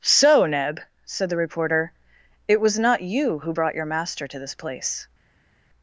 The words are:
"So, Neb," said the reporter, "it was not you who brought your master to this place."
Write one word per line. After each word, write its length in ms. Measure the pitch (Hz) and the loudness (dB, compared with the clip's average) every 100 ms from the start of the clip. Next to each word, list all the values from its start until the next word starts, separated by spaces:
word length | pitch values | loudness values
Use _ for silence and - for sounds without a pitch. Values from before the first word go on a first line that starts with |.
"So, 440 | - - 285 294 170 | 2 4 6 6 4
Neb," 320 | 143 139 156 - _ | 0 -2 -6 -16 _
said 240 | - - 185 | -14 -6 -4
the 80 | 170 | -2
reporter, 560 | 165 165 160 160 165 _ _ _ _ _ - | -4 -2 0 0 0 _ _ _ _ _ 0
"it 120 | 214 | 2
was 200 | 214 208 | 4 2
not 240 | 233 240 | 2 0
you 340 | 180 233 285 156 | 0 0 0 -2
who 140 | 156 | -4
brought 240 | 160 160 | -2 -2
your 100 | - | -2
master 440 | 156 160 170 - 139 | -4 -4 -4 -8 -10
to 100 | 139 | -10
this 160 | 135 | -12
place." 540 | - 156 127 - - - _ _ _ _ _ _ _ | -10 -10 -8 -8 -8 -12 _ _ _ _ _ _ _